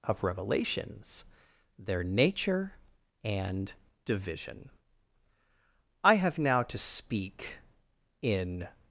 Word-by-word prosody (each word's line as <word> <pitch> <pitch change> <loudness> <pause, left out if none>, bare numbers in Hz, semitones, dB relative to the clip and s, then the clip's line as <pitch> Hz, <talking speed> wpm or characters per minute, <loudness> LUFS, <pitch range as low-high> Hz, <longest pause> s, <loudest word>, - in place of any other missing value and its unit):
Of - - -3
Revelations: - - -2 0.5
their 90 -2 -4
nature 185 - +1 0.5
and 95 -2 -4 0.3
division. 95 - -7 1.3
I 205 +2 +9
HAVE 180 -6 0
now 130 -5 +3
to 120 - -7
speak, 100 -4 +3 0.6
in 90 -2 -3
100 Hz, 80 wpm, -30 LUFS, 95-155 Hz, 1.3 s, I